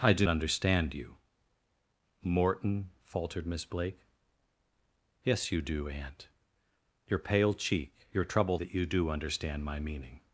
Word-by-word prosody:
I 105 - +10
do 100 +2 +5
understand 80 0 +3
you, 70 - -10 1.0
Morton,' 95 +2 +1
faltered 85 -1 -5
Miss 85 -1 -3
Blake.' 90 +1 -5 1.2
Yes, - - +2
you 85 - +1
do, 75 -1 -3
aunt. 70 -1 -10 0.8
Your - - +2
pale 105 0 +4
cheek, - - -2
your - - +3
troubled 90 -5 +2
that 85 +1 -5
you 90 -2 +1
do 85 -2 +2
understand 75 -1 -2
my 75 0 -4
meaning. 70 -5 -8
85 Hz, 135 wpm, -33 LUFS, 75-95 Hz, 1.2 s, I